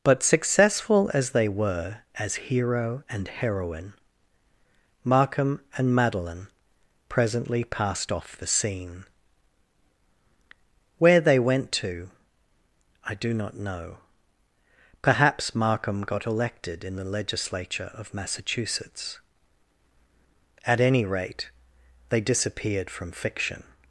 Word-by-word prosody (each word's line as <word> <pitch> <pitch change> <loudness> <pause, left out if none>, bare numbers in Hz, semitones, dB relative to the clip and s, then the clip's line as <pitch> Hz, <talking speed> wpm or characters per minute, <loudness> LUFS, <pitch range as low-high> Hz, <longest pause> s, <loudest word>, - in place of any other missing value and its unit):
But 135 -2 +5
successful 200 +4 +5
as 135 -3 +1
they 115 -5 +3
were 100 -4 -3 0.2
as - - -4
Hero 120 +1 -1
and 100 -6 -6
Heroine, 95 -4 -5 1.1
Markham 135 +2 +3 0.2
and 130 -2 +2
Madeline 100 -7 0 0.6
presently 120 0 0
passed 105 -5 -3
off - - -6
the - - -12
scene. 90 -4 0 1.9
Where 170 +1 +9
they 150 -5 +6
went 130 +2 +2
to, 90 -2 -3 1.0
I - - -4
do 115 +3 -3
not 110 -3 -5
know. 95 -5 -9 1.1
Perhaps - - +4
Markham 110 -2 0
got 100 0 -4
elected 115 -6 -4
in 95 0 -8
the 95 0 -8
legislature 105 +1 -4
of - - -14
Massachusetts. - - -4 1.5
At 120 0 +3
any 125 -2 +5
rate 95 -1 -5 0.6
they 115 - +2
disappeared 105 -4 -1
from 85 -3 -10
fiction. - - -4
110 Hz, 105 wpm, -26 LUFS, 95-125 Hz, 1.9 s, Where